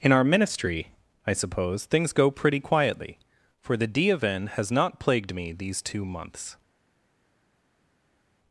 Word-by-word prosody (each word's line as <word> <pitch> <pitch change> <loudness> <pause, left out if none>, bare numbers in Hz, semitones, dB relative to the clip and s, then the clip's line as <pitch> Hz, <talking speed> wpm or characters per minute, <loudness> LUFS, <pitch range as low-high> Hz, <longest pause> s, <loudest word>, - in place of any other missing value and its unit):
In 135 - +6
our 130 -1 +7
Ministry, 135 - +2 0.4
I - - +2
suppose, 95 +3 -3
things 155 -1 +1
go 140 -1 +5
pretty 140 0 +1
quietly, 150 -1 0 0.4
for 125 - -2
the 115 0 -1
D. 150 - +2
of 180 - +1
N. 100 -1 -1
has 110 +1 -4
not 145 +8 +1
plagued 115 -9 0
me 85 -2 -7
these 95 +2 -6
two 100 -1 -6
months. 85 -3 -10
115 Hz, 150 wpm, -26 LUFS, 95-145 Hz, 0.4 s, our